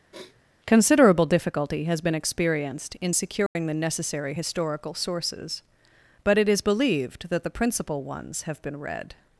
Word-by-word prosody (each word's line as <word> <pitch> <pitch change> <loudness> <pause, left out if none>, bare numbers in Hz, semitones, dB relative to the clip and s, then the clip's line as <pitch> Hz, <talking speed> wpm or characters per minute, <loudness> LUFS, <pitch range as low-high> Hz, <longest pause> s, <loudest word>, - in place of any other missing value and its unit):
Considerable 225 - +7
difficulty 160 -3 -1
has 170 -1 -1
been 165 0 -1
experienced 155 -2 -2
in 180 -1 -2
securing 180 -1 -1
the 155 - -3
necessary 155 -2 -3
historical 155 -2 -4
sources, 175 -1 -4 0.6
but 205 0 +4
it 215 0 +4
is 205 -3 +4
believed 205 - 0
that 170 -1 -2
the 170 - -4
principal 165 - -2
ones 140 - -8
have 155 -5 -9
been 145 -1 -9
read. 145 - -9
170 Hz, 140 wpm, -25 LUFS, 155-190 Hz, 0.6 s, Considerable